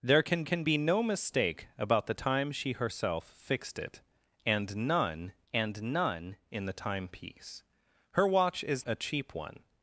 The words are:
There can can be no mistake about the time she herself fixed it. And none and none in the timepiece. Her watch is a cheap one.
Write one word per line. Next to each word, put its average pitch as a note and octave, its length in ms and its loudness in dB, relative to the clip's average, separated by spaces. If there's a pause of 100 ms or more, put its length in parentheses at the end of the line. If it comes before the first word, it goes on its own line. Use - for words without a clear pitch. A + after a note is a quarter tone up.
There C#3 200 8
can E3+ 200 0
can E3+ 200 -2
be D#3 140 4
no E3 260 4
mistake C#3 680 0 (100)
about G#2+ 280 2
the A2+ 80 0
time C3+ 380 0
she C3+ 220 -4
herself G#2 520 -2
fixed - 540 -6
it. - 220 -10 (440)
And G2+ 300 0
none G#2 580 -2 (200)
and G#2+ 280 -2
none A2 560 -4 (140)
in G2+ 140 -6
the F#2+ 80 -4
timepiece. - 880 -8 (500)
Her G3 140 4
watch F#3 360 2
is C3+ 220 -2
a A#2 100 -2
cheap - 380 -6
one. - 280 -8 (220)